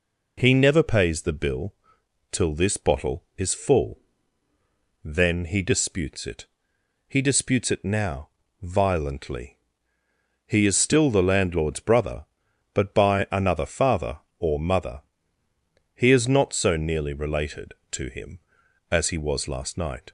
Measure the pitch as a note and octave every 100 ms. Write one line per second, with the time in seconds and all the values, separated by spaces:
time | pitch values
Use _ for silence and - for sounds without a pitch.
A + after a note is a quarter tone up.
0 | _ _ _ - B2 C3 C#3 D#3 D3+ G#2+
1 | F2 D#2+ - D2+ D2 C2 F2 _ _ _
2 | _ _ _ - E2+ D2+ F#2+ - - C#2+
3 | C2 C2+ _ - F#2+ - - B2+ B1+ G2+
4 | _ _ _ _ _ _ _ _ _ _
5 | E2 D#2 F2 E2+ E2 G2+ F2 - - G2
6 | C#2 - - G#1+ - _ _ _ _ _
7 | _ C3+ C3+ B2+ - C3 - - F#2+ G#2+
8 | G2+ C#2 D#2 _ _ _ F2 G2 G2 F2
9 | C#2+ C#2 - B1+ A#1+ _ _ _ _ _
10 | _ _ _ _ _ G#2+ G#2 F#2+ - D3
11 | D3+ G#2 F#2 G2 F#2 E2 D2+ C#2+ - A#2
12 | F2+ A#1+ - _ _ _ _ - G2+ -
13 | G2+ G2 G2 G2 F#2+ E2 D2+ - C3+ G2+
14 | A1+ - _ _ E2 D2 E2 F#2 A#1+ B1
15 | _ _ _ _ _ _ _ _ _ _
16 | B2 C3 A#2 C#3 - - G#2+ D#2+ D#2+ D#2+
17 | D2 C#2+ D2+ D#2 D2+ - - - _ -
18 | B1+ - G#1 F2+ _ _ _ _ _ E2+
19 | - E2 D2 C2+ - C2 C2+ - D#2+ C2
20 | -